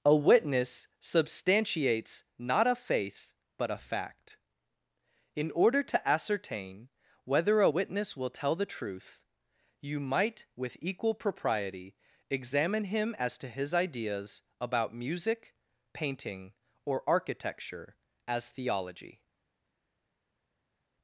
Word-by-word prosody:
A 145 Hz, +1 st, +8 dB
witness 145 Hz, -, +5 dB
substantiates 165 Hz, -, +3 dB, 0.2 s
not 125 Hz, -, +3 dB
a 250 Hz, -, +5 dB
faith, 240 Hz, -, -3 dB, 0.3 s
but -, -, 0 dB
a -, -, -3 dB
fact. -, -, -7 dB, 1.0 s
In 150 Hz, +1 st, -2 dB
order 255 Hz, -, +5 dB
to -, -, 0 dB
ascertain 120 Hz, -, -1 dB, 0.3 s
whether 170 Hz, +11 st, +4 dB
a -, -, +8 dB
witness 195 Hz, +4 st, +1 dB
will 130 Hz, -1 st, -3 dB
tell 140 Hz, +1 st, -1 dB
the 200 Hz, +4 st, -2 dB
truth, 95 Hz, -1 st, -9 dB, 0.6 s
you 145 Hz, +1 st, -4 dB
might 190 Hz, -, 0 dB
with 125 Hz, 0 st, -6 dB
equal 195 Hz, +6 st, -1 dB
propriety 100 Hz, -, -3 dB, 0.3 s
examine 145 Hz, -, +1 dB
him 215 Hz, +3 st, -1 dB
as 125 Hz, 0 st, -1 dB
to 135 Hz, -, -8 dB
his 140 Hz, +7 st, -4 dB
ideas 110 Hz, -, -1 dB, 0.2 s
about 120 Hz, -2 st, 0 dB
music, 175 Hz, -, -3 dB, 0.4 s
painting 105 Hz, -, -5 dB, 0.3 s
or -, -, -1 dB
architecture, -, -, -2 dB, 0.3 s
as 120 Hz, 0 st, -2 dB
theology. 95 Hz, -9 st, -5 dB
145 Hz, 110 wpm, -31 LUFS, 120-195 Hz, 1.0 s, A